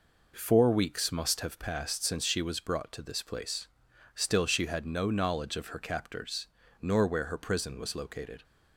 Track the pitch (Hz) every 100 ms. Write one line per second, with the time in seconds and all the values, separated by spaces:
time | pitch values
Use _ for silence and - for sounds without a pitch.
0 | _ _ _ - - 113 123 107 87 -
1 | - 87 78 - 85 - - 78 71 -
2 | - 85 - 90 85 87 - 82 - -
3 | 78 - - 58 - - - _ _ -
4 | - - - 98 85 - 80 82 78 82
5 | 101 104 92 82 73 76 - - - 82
6 | - - - - - _ - _ 85 104
7 | 98 82 73 80 - 92 78 65 64 73
8 | 67 - - 67 - _ _